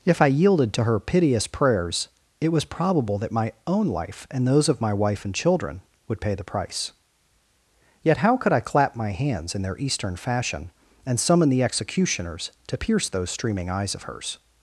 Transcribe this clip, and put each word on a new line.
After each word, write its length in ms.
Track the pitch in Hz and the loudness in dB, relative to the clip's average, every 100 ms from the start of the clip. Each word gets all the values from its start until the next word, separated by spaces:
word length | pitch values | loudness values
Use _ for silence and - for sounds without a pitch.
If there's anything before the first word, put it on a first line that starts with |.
If 180 | - 165 | 2 4
I 60 | 147 | 4
yielded 460 | 139 196 185 120 | 6 4 4 2
to 100 | 113 | 2
her 160 | 113 110 | 2 0
piteous 460 | - 180 160 117 | 2 2 4 2
prayers, 600 | - - 139 104 87 - - _ _ _ | -2 2 2 4 0 -4 -8 _ _ _
it 100 | 160 | 0
was 160 | 165 | 0
probable 540 | - - 180 170 110 101 | -2 -4 0 0 0 -2
that 120 | 110 | -2
my 220 | 113 110 - - | -2 -2 -6 -2
own 200 | 196 196 | 0 0
life 380 | 85 82 - - | -2 -6 -12 -8
and 160 | 135 123 | -2 4
those 200 | 143 151 | 4 4
of 140 | 127 | 0
my 120 | 110 | 0
wife 320 | 101 104 101 | 2 0 0
and 100 | 101 | -4
children 460 | 92 165 180 73 92 _ _ - | -2 0 0 -2 -10 _ _ -8
would 140 | 110 | -4
pay 120 | 104 | -2
the 100 | 95 | -4
price. 500 | 90 101 87 - - _ _ _ _ _ _ _ _ _ _ _ | -4 -6 -6 -8 -10 _ _ _ _ _ _ _ _ _ _ _
Yet 160 | 160 147 | 2 4
how 180 | 202 | 4
could 160 | 254 - | 2 2
I 100 | 135 | 0
clap 340 | - 147 139 | 2 2 2
my 160 | 117 107 | 0 -6
hands 420 | 87 143 98 82 | -2 -2 -2 -4
in 80 | 101 | -6
their 160 | 95 90 | -4 -4
Eastern 380 | 135 - 98 | -4 -4 -4
fashion 560 | 90 - 123 - 73 80 _ _ _ | -6 -4 -2 -4 -8 -10 _ _ _
and 140 | - 123 | -4 -2
summon 300 | - 175 156 | 4 4 6
the 120 | 127 | 4
executioners 920 | 120 - 110 - 180 - 87 82 - _ - | 0 -2 -4 -2 0 -2 -6 -8 -12 _ -10
to 100 | |
pierce 340 | - - 220 - | -6 0 0 0
those 220 | 92 90 | -4 -4
streaming 380 | - 120 98 90 | -4 -2 -2 -2
eyes 260 | 92 101 | -2 -2
of 80 | 90 | -6
hers? 360 | - 57 - - _ _ | -10 -12 -12 -12 _ _